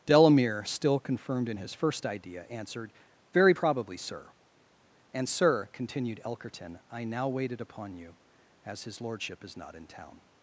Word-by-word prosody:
Delamere, 145 -8 +8
still 140 +6 +1
confirmed 125 -1 -3
in 110 - -5
his 95 - -10
first 155 -2 -2
idea, 90 -3 -8
answered, 115 -1 -10 0.4
'very 185 +1 +9
probably, 130 - +1
Sir.' - - -10 0.8
'And, 130 -1 -3
Sir,' 175 -1 +3
continued 120 -3 -6
Elkerton, 100 -7 -11
'I 115 0 -9
now 125 +4 -3
waited 130 -2 -4
upon 105 -5 -12
you, 85 -1 -18 0.5
as - - -10
his 105 -2 -12
Lordship 115 -3 -7
is - - -15
not - - -14
in - - -18
town.' - - -19
120 Hz, 155 wpm, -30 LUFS, 105-135 Hz, 0.8 s, very